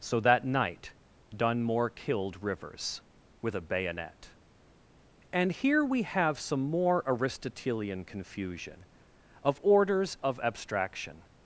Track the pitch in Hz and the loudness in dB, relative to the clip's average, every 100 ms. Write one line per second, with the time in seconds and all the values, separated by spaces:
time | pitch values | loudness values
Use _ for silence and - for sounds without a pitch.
0 | - 117 117 123 131 135 101 87 - - | 0 4 6 6 4 0 0 -4 -18 -20
1 | - - - 107 117 120 117 117 117 - | -20 -20 -18 0 0 2 0 0 0 -4
2 | - 113 95 90 98 95 82 - - - | -4 -2 -2 -4 -4 -4 -8 -10 -10 -10
3 | - - - - 117 98 82 92 92 85 | -16 -20 -20 -6 -4 -4 -2 -2 -2 -4
4 | 82 - - - - - - - - - | -10 -14 -20 -20 -20 -20 -20 -20 -20 -20
5 | - - - 180 180 170 269 302 285 254 | -20 -20 -4 0 0 0 2 2 2 0
6 | 190 196 160 143 - 139 135 165 180 180 | 0 2 2 0 -2 -2 0 2 2 2
7 | 135 123 131 - 139 - 131 113 104 92 | 2 0 0 -2 -10 -6 -4 -2 -2 -6
8 | 90 101 92 - 95 85 - - - - | -6 -10 -8 -6 -6 -6 -12 -14 -20 -20
9 | - - - - 139 143 202 202 196 190 | -20 -20 -20 -2 -2 2 6 6 6 2
10 | 190 - 139 123 117 101 - 101 95 - | 0 -2 -4 0 -2 -2 -4 -2 -2 -4
11 | - 78 - - | -12 -14 -20 -20